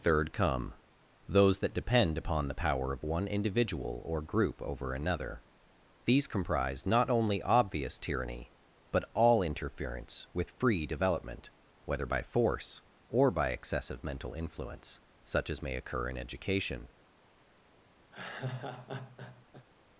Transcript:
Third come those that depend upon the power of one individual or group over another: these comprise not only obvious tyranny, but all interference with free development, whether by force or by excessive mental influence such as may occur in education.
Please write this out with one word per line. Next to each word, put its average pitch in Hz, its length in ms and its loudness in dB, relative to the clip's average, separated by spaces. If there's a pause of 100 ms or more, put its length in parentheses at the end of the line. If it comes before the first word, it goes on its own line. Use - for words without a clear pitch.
Third 78 300 2
come 64 400 0 (540)
those 98 320 6
that - 160 -2
depend 95 420 2
upon 76 300 0
the 67 80 -4
power 67 360 0
of 65 120 -4
one 82 240 0
individual 95 760 -2
or 80 200 -2
group 92 400 0
over 65 320 -4
another: 78 480 -2 (640)
these 135 200 4
comprise 69 640 0
not 117 240 4
only 113 280 2
obvious 98 600 2
tyranny, 60 520 -4 (400)
but - 220 0
all 113 300 6
interference 69 920 -4
with 87 240 -2
free 98 300 4
development, 76 640 -2 (340)
whether 69 220 -2
by 64 160 -2
force - 580 0 (280)
or 131 200 4
by 78 200 2
excessive 64 540 -2
mental 67 300 -6
influence - 680 -8 (200)
such - 300 -2
as 73 100 -4
may 67 140 -4
occur 62 340 -4
in 64 80 -6
education. 64 680 -4 (3000)